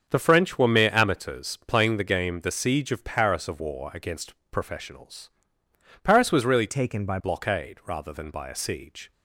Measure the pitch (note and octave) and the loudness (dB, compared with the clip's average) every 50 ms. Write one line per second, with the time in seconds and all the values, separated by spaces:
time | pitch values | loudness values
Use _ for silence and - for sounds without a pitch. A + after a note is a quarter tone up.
0 | _ _ - C3+ - - E3 E3+ F#3 - - - C3 A#2 A#2 A2 A2 G#2 G2 A2 | _ _ -4 0 4 6 6 6 4 2 2 2 2 4 6 4 4 4 4 4
1 | A2 G2 F2+ - - - C2+ B1+ - - - _ _ - - A2+ G#2+ A2+ A2+ G2+ | 2 2 2 -4 -6 -12 -12 -10 -10 -12 -12 _ _ 0 2 2 2 2 2 -2
2 | G2 F#2 G2 F#2 F2+ F2+ F2 F2 - - - - - B2+ C3 D3 C3+ - B2+ - | 0 0 0 0 0 -2 -4 -4 -4 -6 -6 -2 -2 0 0 0 0 -4 -6 -8
3 | _ - - A#2+ A2 G#2 F#2 D#2+ - - E2+ D2+ D#2+ D2+ C#2+ C2 C#2 D2 - F2 | _ -6 0 0 2 2 2 -2 -4 -10 -10 -8 -8 -8 -8 -8 -12 -12 -12 -10
4 | - F2 E2 D2+ - - _ _ _ _ - G2+ F2+ - E2 D2 - - D2+ - | -8 -8 -8 -8 -12 -16 _ _ _ _ -6 -6 -6 -6 -12 -12 -12 -16 -18 -20
5 | - _ - - - _ _ _ _ _ _ _ _ _ _ _ _ _ - _ | -20 _ -20 -20 -20 _ _ _ _ _ _ _ _ _ _ _ _ _ -20 _
6 | _ - G3+ A#3+ B3 - F3+ C#3+ A2 B2 C3 A#2+ A2 - - C#3 B2+ B2 - G#2 | _ 6 6 6 6 6 2 2 4 4 4 4 2 2 0 -2 -2 -2 -2 -4
7 | G2+ F#2+ F#2+ F#2+ - F#2 E2 - - - G2+ E2+ D2 - - - _ - F2 D#2 | -2 -2 -2 -2 -2 -4 -4 -2 -2 -2 -2 -2 -4 -10 -16 -16 _ -8 -8 -6
8 | C#2+ - D2+ - D#2 D#2 - - C2+ C2 A#1+ - - - F#2 C#2+ - - _ - | -6 -10 -12 -10 -12 -10 -10 -10 -10 -10 -10 -8 -6 -6 -6 -8 -10 -16 _ -20
9 | - _ _ _ | -20 _ _ _